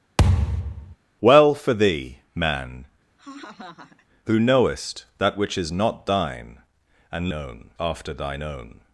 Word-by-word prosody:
W'ell 150 0 +9
for 140 -2 -1
thee, 75 - 0
man, 65 -6 -4 1.4
who 110 0 +1
knowest 130 +4 +1
that - - +1
which 100 0 -3
is 85 -4 -4
not 105 +6 -2
thine 70 -12 -3 0.5
and 90 +2 -5
own 70 -5 -12
after - - -6
thine 70 +1 -8
own 75 -5 -12
85 Hz, 105 wpm, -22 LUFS, 70-105 Hz, 1.4 s, W'ell